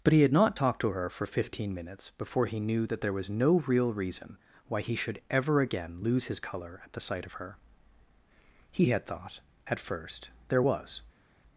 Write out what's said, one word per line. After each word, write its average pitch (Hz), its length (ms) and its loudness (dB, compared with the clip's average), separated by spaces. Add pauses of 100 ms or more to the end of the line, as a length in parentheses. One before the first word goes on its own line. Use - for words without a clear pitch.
But 156 100 6
he 156 80 8
had 135 120 6
not 185 240 4
talked 131 260 0
to 110 100 2
her 90 180 -4
for - 160 -6
fifteen 104 480 -4
minutes 87 440 -12
before 120 280 0
he 110 140 -4
knew 110 280 0
that 107 140 -4
there 101 120 0
was 95 160 -4
no 127 300 4
real 123 340 2
reason 98 440 -4 (300)
why 107 140 -2
he 117 140 -2
should 110 340 -6
ever 139 320 2
again 90 440 -4
lose 120 220 2
his 104 140 -4
colour 87 460 -8
at - 80 -20
the - 80 -6
sight 90 240 -2
of 90 100 -14
her. 92 220 -10 (1120)
He 160 160 4
had 113 200 0
thought, 87 340 -12 (260)
at - 120 -2
first, - 520 -10 (180)
there 127 140 4
was. 127 420 0 (540)